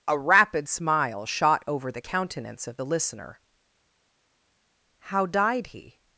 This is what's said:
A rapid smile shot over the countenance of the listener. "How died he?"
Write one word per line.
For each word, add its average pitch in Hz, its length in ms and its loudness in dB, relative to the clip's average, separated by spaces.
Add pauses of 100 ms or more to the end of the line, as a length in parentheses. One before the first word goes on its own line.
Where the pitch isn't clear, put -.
A 151 100 2
rapid 160 500 6
smile 143 600 0
shot 156 420 2
over 135 240 -4
the 120 100 -10
countenance 147 680 -6
of 120 100 -12
the 135 100 -8
listener. 131 540 -4 (1700)
"How 196 160 0
died 202 420 0
he?" - 320 -20 (180)